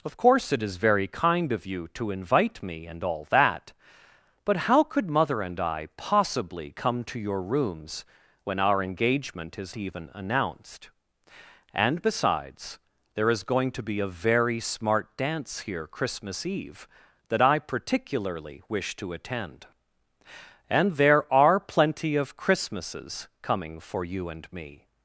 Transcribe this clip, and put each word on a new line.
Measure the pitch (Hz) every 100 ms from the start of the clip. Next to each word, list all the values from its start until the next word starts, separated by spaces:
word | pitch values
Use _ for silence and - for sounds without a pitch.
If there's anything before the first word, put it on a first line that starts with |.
Of | 160 -
course | 247 254 -
it | 131
is | 107 90
very | 110 104 95
kind | - 170 175 160
of | 110
you | 95 92 82
to | - 110
invite | 95 92 135 226 -
me | 95 80 82
and | 82
all | 90 78 76
that, | 123 135 82 - _ - - - _ _ _
but | - 185
how | - 262
could | 302 285 190
mother | 151 151 120
and | 92 90
I | 85 78 78 -
possibly | - 208 196 131 90 87 73
come | - 127 120
to | 117 123
your | 104 98
rooms | 92 139 120 80 76 - - _ _ _ -
when | 95
our | 98 98
engagement | 92 90 117 139 135 90 80 -
is | 95 113
even | 95 87 80
announced? | 101 95 127 104 - - - - _ _ _ _ - - - _
And | - 110 165
besides | 220 - 113 80 69 - - - _ _ _ -
there | 110
is | 113
going | - 127 131
to | 127
be | 113 101
a | 98
very | 87 113 117 120 117
smart | - - 110 107 - -
dance | 135 160 123 -
here | - 87 78
Christmas | - 127 - 101 92 170
Eve | 190 - - - _ _ _ _
that | 113
I | 127 151
particularly | - 123 - 262 - 131 98 82 76 71 _
wish | 104 - -
to | 95
attend. | 85 - 123 90 65 - _ _ _ _ _ - - - - _
And | 131 190
there | 147 143 147 -
are | 135 151 196
plenty | - - 156 147 160 147
of | 135 -
Christmases | - 185 - 101 - 76 65 - - _
coming | - 107 80 80
for | - 101 87
you | 95 85
and | 80 -
me. | 90 76 71 _ _